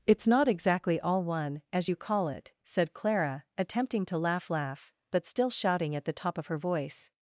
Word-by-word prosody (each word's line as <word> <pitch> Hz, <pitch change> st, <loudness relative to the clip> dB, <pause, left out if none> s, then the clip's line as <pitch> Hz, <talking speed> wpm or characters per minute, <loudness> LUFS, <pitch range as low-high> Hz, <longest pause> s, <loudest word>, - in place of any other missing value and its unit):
"It's 215 Hz, +1 st, +6 dB
not 250 Hz, +5 st, +7 dB
exactly 175 Hz, -5 st, +3 dB
all 185 Hz, +1 st, +1 dB
one, 155 Hz, -3 st, -3 dB
as 180 Hz, 0 st, +1 dB
you 175 Hz, -, 0 dB
call 200 Hz, -6 st, 0 dB
it," 135 Hz, -, -11 dB
said 170 Hz, -4 st, 0 dB
Clara, 160 Hz, -10 st, 0 dB
attempting 225 Hz, +2 st, 0 dB
to 175 Hz, -2 st, -2 dB
laugh 170 Hz, +2 st, 0 dB
laugh, 145 Hz, -4 st, -4 dB, 0.2 s
but 180 Hz, -2 st, +1 dB
still 250 Hz, 0 st, +1 dB
shouting 180 Hz, -9 st, +1 dB
at 145 Hz, -, -5 dB
the 160 Hz, -, -2 dB
top 175 Hz, +1 st, -4 dB
of 155 Hz, -, -6 dB
her 160 Hz, -, -2 dB
voice. 160 Hz, -3 st, -3 dB
175 Hz, 200 wpm, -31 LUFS, 160-195 Hz, 0.2 s, not